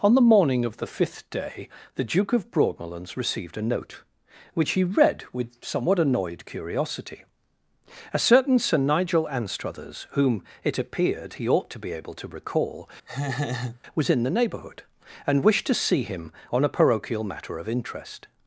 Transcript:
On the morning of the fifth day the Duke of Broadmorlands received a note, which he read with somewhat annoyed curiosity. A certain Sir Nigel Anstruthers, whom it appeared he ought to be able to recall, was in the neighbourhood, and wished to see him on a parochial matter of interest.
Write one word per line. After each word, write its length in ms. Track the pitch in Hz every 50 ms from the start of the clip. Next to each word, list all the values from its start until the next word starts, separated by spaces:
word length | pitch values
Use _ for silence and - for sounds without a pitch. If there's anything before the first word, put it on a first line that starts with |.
| -
On 120 | 208 233
the 60 | 262
morning 440 | 247 233 226 208 170 139 127 123 120
of 120 | 120 107
the 100 | - -
fifth 420 | - - - 180 165 - - - _
day 400 | - 104 76 76 - 104 - _ - - - - _
the 100 | - 127
Duke 300 | 110 - 175 208 - 240
of 160 | 233 175 -
Broadmorlands 640 | - 160 131 98 87 - 87 85 87 87 87 - -
received 400 | 135 120 - - 117 90 85 -
a 60 | 107
note, 400 | 107 113 123 82 - - - - _ _ _ _ _ _ - - - - _
which 160 | 170 151 -
he 120 | - 185 185
read 420 | 175 202 320 285 131 76 - - -
with 320 | - 123 120 117 _ _ -
somewhat 360 | - - 135 120 160 190 180
annoyed 460 | 160 139 127 107 90 85 85 82 -
curiosity. 800 | - - 92 82 85 92 123 147 - - - - - - - - _ _ _ _ _ _ _ _ _ _ _ _ _ - - - -
A 60 | -
certain 400 | 147 - - 233 262 262 277 254
Sir 200 | 240 - - -
Nigel 520 | 143 135 143 151 170 185 175 180 165 160 151
Anstruthers, 800 | 143 123 113 98 - - - 92 82 78 76 73 69 - - - -
whom 300 | 139 143 131 117 98 - - - - _
it 160 | 156 - -
appeared 560 | 127 - - - 180 151 90 73 82 98 -
he 120 | - 120
ought 220 | 113 139 185 - _
to 80 | -
be 140 | 110 98 92
able 240 | 82 80 80 - 82
to 120 | - -
recall, 640 | 95 82 80 _ - - 160 131 78 - 80 - - - - _ - - 131 240 240 127 123 147 117 127 120 123 120 120 _ - - _
was 160 | 165 139 -
in 100 | 160 123
the 80 | 117 131
neighbourhood, 540 | 170 226 247 196 - 90 71 76 - - - _ _ _ _ - - - -
and 180 | - 143 139 139
wished 220 | 214 208 - -
to 80 | - 262
see 300 | - - - 196 143 110
him 280 | 101 98 87 82 80 _ - - -
on 140 | - 127 143
a 100 | 139 -
parochial 480 | - 165 139 117 107 - - 117 107 110
matter 360 | 101 80 - - - 87 80
of 100 | 82 107
interest. 580 | 117 123 - - - 80 76 - - - - _ _ _ _